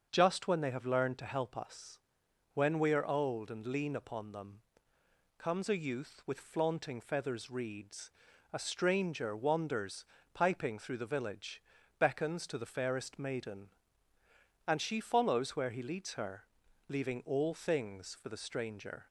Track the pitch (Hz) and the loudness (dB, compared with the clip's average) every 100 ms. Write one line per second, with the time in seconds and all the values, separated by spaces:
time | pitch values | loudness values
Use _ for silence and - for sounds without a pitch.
0 | _ - 180 - - 170 143 123 123 127 | _ 6 6 6 0 2 2 -2 2 4
1 | 127 127 113 135 123 113 - - - - | 4 0 -4 -2 -2 -6 -10 -12 -16 -20
2 | _ _ _ _ _ - 147 160 156 147 | _ _ _ _ _ 2 4 4 4 4
3 | - 143 139 117 107 110 113 139 147 135 | 4 2 2 -2 -6 -6 -2 -2 -2 -4
4 | - 113 107 101 101 101 _ _ _ _ | -4 -6 -6 -10 -10 -14 _ _ _ _
5 | _ _ _ _ 170 180 190 196 147 123 | _ _ _ _ -2 -2 0 0 0 -4
6 | 143 - - 135 - 170 160 165 - 120 | -6 -10 -6 -6 -4 2 2 2 -4 -8
7 | - 143 135 117 - 127 117 104 101 - | -2 -2 0 -4 -4 -4 -4 -8 -12 -14
8 | - _ - - _ 151 - - 180 190 | -14 _ -20 -20 _ -6 -6 2 4 4
9 | 180 143 117 107 139 160 156 123 98 - | 2 -2 -4 0 2 2 2 0 -2 -8
10 | - - _ - 175 180 139 107 - 123 | -14 -20 _ 2 2 4 -2 -4 -6 -6
11 | 113 143 113 98 - - _ - _ _ | -2 -2 -2 -6 -10 -12 _ -20 _ _
12 | 147 - 156 170 - 131 117 - 127 131 | 4 4 -2 -2 -6 -6 -4 -2 0 0
13 | - - 139 131 117 98 101 _ _ _ | -4 -6 -4 -4 -6 -10 -14 _ _ _
14 | _ _ _ _ _ _ - 156 - 220 | _ _ _ _ _ _ -2 0 0 -4
15 | - 240 233 120 135 - 127 117 123 185 | 2 4 6 4 2 -2 -2 -2 -6 -6
16 | - - 101 95 _ _ _ _ - 139 | -6 -6 -6 -6 _ _ _ _ -6 -2
17 | 131 123 - 139 156 160 - 156 107 98 | -2 -4 0 2 2 0 2 2 0 -8
18 | 92 - 117 107 - 131 113 104 - - | -12 -12 -10 -8 -6 -4 -4 -6 -10 -12
19 | - | -12